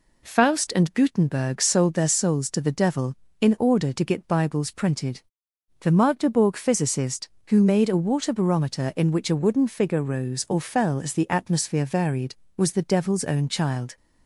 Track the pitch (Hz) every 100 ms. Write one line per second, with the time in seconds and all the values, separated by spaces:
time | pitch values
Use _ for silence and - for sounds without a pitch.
0 | _ _ - - 254 311 - 190 165 -
1 | 277 - 151 135 131 135 - 190 175 165
2 | 156 - 180 151 139 - 147 143 190 143
3 | 127 - - _ 214 214 247 240 147 131
4 | 160 180 - 165 160 147 147 - 190 147
5 | 131 127 _ _ _ _ _ _ 165 170
6 | 254 294 294 226 208 - - 240 143 -
7 | 131 - - - - 208 196 202 220 185
8 | 180 285 - 214 180 175 143 - 131 -
9 | 160 165 - 156 185 254 262 - 190 165
10 | 139 135 127 127 - 175 - 254 202 135
11 | 147 - 160 180 - 170 - 156 139 185
12 | 170 131 127 - - - 185 196 165 185
13 | 175 196 - 143 143 - 151 127 123 -
14 | _ _